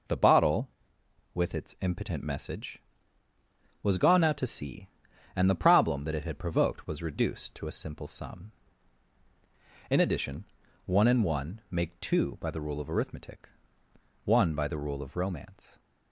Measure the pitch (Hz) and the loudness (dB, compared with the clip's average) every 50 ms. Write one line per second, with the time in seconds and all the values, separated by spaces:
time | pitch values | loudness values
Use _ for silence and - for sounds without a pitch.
0 | _ _ 82 - - 117 156 147 85 76 76 101 139 - _ _ _ _ _ _ | _ _ 0 4 6 6 8 6 6 4 2 0 -2 -6 _ _ _ _ _ _
1 | _ _ _ _ _ _ _ 90 87 - - 80 - - - _ 95 92 90 - | _ _ _ _ _ _ _ -2 0 0 0 -6 -6 -8 -8 _ -2 -2 -2 -2
2 | 95 - 87 76 - 76 71 67 - - 78 104 - - - - _ _ _ _ | -4 -4 -4 -4 -4 -4 -4 -4 -4 -8 -8 -8 -8 -12 -14 -18 _ _ _ _
3 | _ _ _ _ _ _ _ _ _ _ _ _ _ _ _ _ - 104 92 92 | _ _ _ _ _ _ _ _ _ _ _ _ _ _ _ _ 0 0 2 4
4 | - 160 180 180 170 156 151 - 131 - - - - 69 - - 98 _ _ _ | 4 4 6 6 4 2 2 0 -2 -2 -2 -2 -4 -6 -8 -12 -16 _ _ _
5 | _ _ _ - - - - 92 92 95 95 - - 170 175 160 117 85 71 69 | _ _ _ -20 -20 -8 0 2 4 4 4 4 6 6 6 6 6 2 -2 -2
6 | 71 76 76 76 71 82 76 - - 85 85 147 135 64 60 - - - 80 76 | -2 -2 -4 -2 -4 -4 -6 -4 -4 -2 0 2 0 0 -2 -6 -8 -8 -8 -6
7 | 85 82 73 - 120 78 57 - - - _ - 80 78 - - - 80 76 - | -6 -6 -2 0 -2 -2 -2 -6 -14 -14 _ -8 -8 -8 -8 -6 -8 -8 -8 -8
8 | 78 76 - - - 65 - - 92 107 _ _ _ _ _ _ _ _ _ _ | -10 -12 -10 -12 -12 -12 -12 -14 -14 -18 _ _ _ _ _ _ _ _ _ _
9 | _ _ _ _ _ _ _ _ _ _ _ _ _ _ - - - - 135 151 | _ _ _ _ _ _ _ _ _ _ _ _ _ _ -20 -20 -6 -2 0 2
10 | 180 110 85 71 - - 69 82 101 _ _ _ _ _ _ _ _ - 90 98 | 2 2 0 -2 -2 -6 -8 -8 -10 _ _ _ _ _ _ _ _ 0 2 4
11 | 107 120 127 123 104 85 76 71 69 78 95 113 _ _ - 87 85 - _ _ | 4 6 4 4 2 2 0 -2 -2 -6 -10 -12 _ _ -2 -2 -2 -2 _ _
12 | - - 170 180 104 69 62 - - 80 78 80 73 76 73 73 73 78 80 101 | -4 0 0 0 0 -2 -4 -6 -6 -6 -4 -4 -4 -4 -4 -4 -4 -2 -2 -2
13 | 127 - - 65 - - - _ - - _ _ _ _ _ _ _ _ _ - | -2 -2 -8 -12 -12 -14 -16 _ -20 -20 _ _ _ _ _ _ _ _ _ -20
14 | _ _ _ _ _ - 110 120 101 85 76 76 73 71 78 76 73 73 71 69 | _ _ _ _ _ 2 4 4 4 2 2 0 -2 -2 -2 -4 -4 -4 -4 -4
15 | 69 67 - 87 90 98 92 73 76 - - - - - - _ _ _ _ _ | -6 -6 -4 -4 -2 -2 -4 -6 -10 -14 -18 -20 -20 -20 -20 _ _ _ _ _
16 | _ _ | _ _